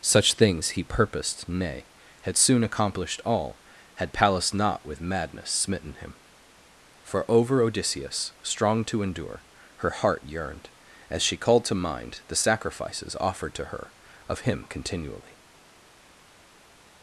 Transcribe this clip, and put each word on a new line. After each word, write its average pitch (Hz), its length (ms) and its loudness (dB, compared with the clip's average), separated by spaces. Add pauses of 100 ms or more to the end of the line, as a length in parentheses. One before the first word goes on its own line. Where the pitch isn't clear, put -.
Such - 320 4
things 90 380 4
He 90 120 -4
purposed - 640 -2
nay, 85 400 -4 (340)
had 92 140 -6
soon 123 280 6
accomplished 101 600 -2
all, 87 380 -2 (340)
Had 87 180 -4
Pallas 98 400 4
not 101 320 0
with 71 140 -8
madness 85 520 -4
smitten 80 420 -2
him; - 260 -14 (840)
For - 280 -2
over 120 300 6
Odysseus, 104 800 -2
strong 110 440 2
to 107 180 -2
endure, 80 420 -6 (320)
her 87 140 0
heart - 340 0
Yearned, 73 460 -10 (400)
as - 100 -2
she - 160 0
called 120 280 6
to - 100 -2
mind 71 540 -4
the - 60 -8
sacrifices - 840 -2
Offered 85 360 -2
to 71 120 -6
her - 260 -12 (340)
of 87 140 -4
him 62 280 -2
continually. 78 680 -8 (1700)